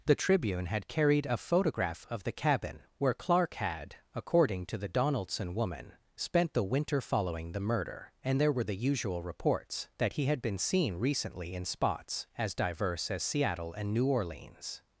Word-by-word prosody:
The 150 - +8
Tribune 105 - +2
had 100 +1 -3
carried 145 -2 +4
a 120 - +1
photograph 95 - +1
of 115 -5 -5
the - - -2
cabin - - 0 0.2
where 135 -3 +3
Clark 175 +6 +2
had 85 -9 -4 0.2
according 110 - +3
to 115 - -4
the 100 - -4
Donaldson 120 -7 0
woman 90 - -3 0.2
spent 175 -2 +1
the 120 - +3
winter 140 +6 0
following 85 -8 -2
the 100 - -4
murder, 110 +4 -2
and 135 +2 +2
there 150 0 +6
were 125 -4 0
the 105 -3 -3
usual 110 -6 0
reports 85 0 -2
that - - +2
he 145 - 0
had 150 -1 +1
been 110 -5 -2
seen 145 - +2
recently 95 - -1
in 90 0 -5
spots - - -1
as - - -2
diverse 90 +1 -1
as 95 -3 -2
Seattle 85 - 0
and 105 0 -3
New 120 +4 +3
Orleans. 100 - -3
110 Hz, 175 wpm, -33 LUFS, 90-140 Hz, 0.2 s, The